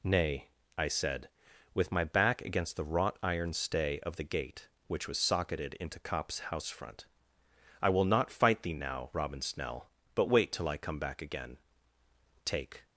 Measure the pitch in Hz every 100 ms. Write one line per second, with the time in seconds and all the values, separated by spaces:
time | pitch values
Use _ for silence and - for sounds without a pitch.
0 | 95 92 78 69 - _ _ - 76 -
1 | 73 65 - _ - - _ - 90 90
2 | 82 98 107 123 92 90 82 - 76 82
3 | 95 - 92 85 85 82 - 80 76 71
4 | - 90 76 82 65 - - _ _ 82
5 | - - - 90 90 69 71 - 87 -
6 | - 82 - - - 80 - - 55 -
7 | - _ _ _ _ _ - - 101 95
8 | 95 110 131 - 117 110 90 76 67 65
9 | 64 82 73 69 - - 64 60 - _
10 | _ - 92 120 98 - 82 76 - 76
11 | 71 69 76 71 62 - _ _ _ _
12 | _ _ _ _ - 78 67 - _